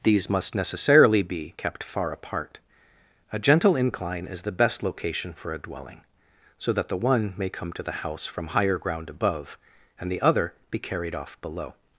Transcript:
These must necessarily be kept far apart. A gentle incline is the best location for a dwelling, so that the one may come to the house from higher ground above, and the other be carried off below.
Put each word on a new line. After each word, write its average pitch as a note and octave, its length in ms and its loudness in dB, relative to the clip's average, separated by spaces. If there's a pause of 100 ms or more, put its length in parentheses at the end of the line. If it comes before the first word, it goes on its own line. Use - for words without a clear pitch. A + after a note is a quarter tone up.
These G#2 280 4
must F#2+ 240 0
necessarily A2 640 6
be E2+ 360 -6
kept - 260 -6
far F2 280 -4
apart. - 480 -8 (720)
A G#2+ 60 -4
gentle E3 360 6
incline F2+ 520 -2
is F2+ 160 -8
the F#2+ 160 -4
best A#2 220 2
location F2 520 -4
for D#2+ 200 -8
a E2 80 -8
dwelling, C#2+ 400 -12 (560)
so - 140 -2
that F#2+ 160 0
the F#2 100 -2
one A2 380 2
may F#2+ 140 -2
come F2 240 -8
to F2 100 -8
the - 160 -6
house D#2 260 -6
from E2 220 -8
higher G2 300 2
ground E2 320 -6
above, D#2+ 480 -2 (420)
and F#2 100 -4
the F#2 120 -2
other A2+ 320 2 (160)
be A2+ 100 -4
carried E2+ 360 -4
off - 260 -10
below. D#2 320 -8 (240)